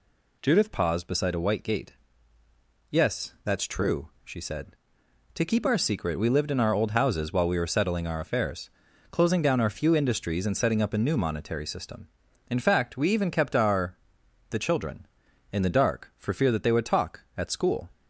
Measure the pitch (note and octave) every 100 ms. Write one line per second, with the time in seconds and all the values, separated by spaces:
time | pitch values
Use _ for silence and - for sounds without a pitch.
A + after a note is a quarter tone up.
0 | _ _ _ _ - F3 G#3+ - F2 F2
1 | - F#2 F#2 E2+ F2+ G#2+ - G2+ - _
2 | _ _ _ _ _ _ _ _ _ B2
3 | C3 - - _ - G2 - - G#2+ D2+
4 | - _ - F2 - D2+ - _ _ _
5 | _ _ _ - E3 A#3 C4 A#3 - G2+
6 | F2 D#2+ A#2 C3+ D3 C3+ A2 G2+ A2 A2+
7 | C3+ E2 D#2 F#2 F2 F2 E2+ A2 F#2 F2
8 | E2+ D#2+ D#2 B2+ E2+ - - _ _ _
9 | _ - F3 F3+ D3 B2+ A2 - D#3 D#3+
10 | C3+ A2+ - E2 G#2 G2 A#2 A2 G#2+ G#2
11 | B2 D#3 E2 D2+ - D#2 D2+ - - -
12 | F2+ _ _ _ _ B2 G3+ F3+ B2 -
13 | D#3+ G#3+ F#3+ E3 C#3+ C3 G#2+ F#2+ F2+ -
14 | _ _ _ _ _ A2 - D#3+ D#2 -
15 | - _ _ _ _ G#2 F#2 C3 A#2 C2+
16 | - _ - - C3+ A2 A#2 E3 - F3+
17 | E2+ - _ - E3+ - F3+ C3 F#2 _